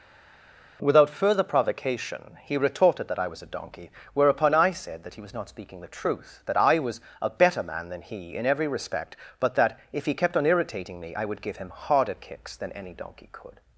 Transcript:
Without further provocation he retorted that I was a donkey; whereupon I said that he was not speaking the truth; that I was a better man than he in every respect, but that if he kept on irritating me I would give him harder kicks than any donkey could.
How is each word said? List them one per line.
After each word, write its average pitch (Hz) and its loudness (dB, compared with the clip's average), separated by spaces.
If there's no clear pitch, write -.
Without 143 8
further 196 2
provocation - -2
he 143 -4
retorted 139 2
that 90 -4
I 92 -2
was 85 -10
a 85 -14
donkey; 85 -12
whereupon 143 4
I 170 6
said 82 -12
that 90 -12
he - -14
was 104 -14
not 104 -6
speaking 95 -14
the 87 -16
truth; - -6
that 95 0
I 139 6
was 123 -4
a 113 -2
better 175 2
man 85 -8
than 87 -8
he 87 -12
in 113 -4
every 143 0
respect, 95 -6
but 127 0
that 117 2
if 143 -4
he 143 0
kept 175 0
on 147 2
irritating 104 -2
me 85 -12
I 110 -4
would 104 -6
give 101 -6
him 92 -12
harder 127 0
kicks - -16
than 95 -8
any 95 -12
donkey - -16
could. - -18